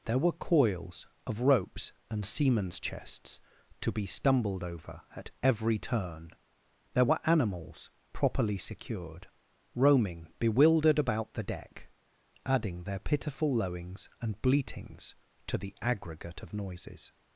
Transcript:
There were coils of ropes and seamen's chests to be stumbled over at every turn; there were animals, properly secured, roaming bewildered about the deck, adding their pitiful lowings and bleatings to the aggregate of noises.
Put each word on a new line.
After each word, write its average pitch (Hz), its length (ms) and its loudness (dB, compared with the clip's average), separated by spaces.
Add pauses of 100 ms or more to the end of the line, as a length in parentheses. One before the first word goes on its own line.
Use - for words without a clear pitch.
There 113 120 0
were 160 140 2
coils 101 760 0 (200)
of 110 140 -4
ropes 123 520 2 (160)
and 104 160 -4
seamen's 110 540 0
chests - 600 -8 (420)
to 113 100 0
be 101 140 -2
stumbled 104 580 2
over 85 380 -10 (140)
at - 160 -10 (120)
every 113 340 2
turn; 85 540 -4 (640)
there 127 120 4
were 135 200 2
animals, 101 640 0 (240)
properly 110 440 2
secured, 87 680 -6 (480)
roaming 120 640 4
bewildered 147 600 6
about 113 340 -2
the 110 100 -4
deck, - 460 -8 (560)
adding 104 380 -2
their 98 160 -4
pitiful 147 540 0
lowings 92 560 -4 (120)
and 110 200 -4
bleatings 127 760 -2 (320)
to - 100 -2
the 98 240 -8
aggregate 87 600 -6
of 85 120 -10
noises. 92 580 -8 (240)